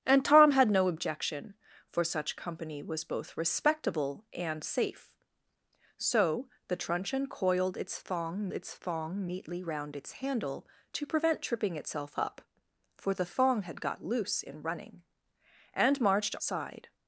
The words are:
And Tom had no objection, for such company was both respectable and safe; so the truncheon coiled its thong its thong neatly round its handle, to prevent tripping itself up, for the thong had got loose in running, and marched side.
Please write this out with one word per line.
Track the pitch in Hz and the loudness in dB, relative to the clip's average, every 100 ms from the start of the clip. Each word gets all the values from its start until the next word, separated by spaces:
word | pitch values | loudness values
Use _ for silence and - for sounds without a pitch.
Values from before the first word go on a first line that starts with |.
And | - 269 | 6 4
Tom | 269 302 302 | 8 10 10
had | 269 240 | 8 6
no | 196 185 | 6 4
objection, | 156 160 151 - 147 - - _ - _ | 0 -4 -4 -4 -6 -10 -18 _ -20 _
for | - | -2
such | 165 165 - | 0 -2 -4
company | - 175 165 156 147 | -6 -8 -6 -6 -6
was | 165 160 | -6 -6
both | - 120 - - | -4 -4 -4 -4
respectable | 165 - 202 214 - 160 139 143 _ | -2 2 2 2 -2 -2 -2 -4 _
and | - 170 156 | -6 -4 -4
safe; | - - 202 - - _ _ _ _ _ _ _ _ | -4 -2 -2 -4 -20 _ _ _ _ _ _ _ _
so | _ - 233 175 165 285 _ - | _ 0 4 4 2 -6 _ -6
the | |
truncheon | 180 - 175 196 269 269 | -4 -2 -2 -2 -4 -4
coiled | - 185 180 185 180 | 0 0 2 0 -2
its | 185 - | -8 -8
thong | - 175 165 185 196 | -4 -4 -2 -4 -4
its | 180 - | -4 -6
thong | - - 165 160 196 180 | -8 -4 -4 -4 -4 -4
neatly | 180 - 175 | -4 -6 -6
round | 170 151 147 147 | -4 -4 -4 -8
its | - - | -12 -8
handle, | 269 254 147 139 - _ _ | -2 -2 -2 -6 -10 _ _
to | - | -8
prevent | 294 311 330 320 | -2 2 2 0
tripping | - 233 196 | -2 -2 0
itself | 165 - 151 147 - | -2 -4 -6 -4 -2
up, | - - _ _ _ _ _ - | -2 -4 _ _ _ _ _ -4
for | 196 | -2
the | 190 | 0
thong | 175 - 262 233 | -2 2 2 2
had | 175 - | -4 -4
got | - - | -4 -4
loose | 165 247 196 - | -2 -2 -2 -6
in | - 156 | -8 -8
running, | 156 165 - 175 _ _ _ _ _ - - | -6 -6 -10 -18 _ _ _ _ _ -20 -10
and | - 240 277 | 0 2 4
marched | 220 196 214 - | 4 4 0 -6
side. | - 175 143 - - _ | -4 -4 -6 -10 -18 _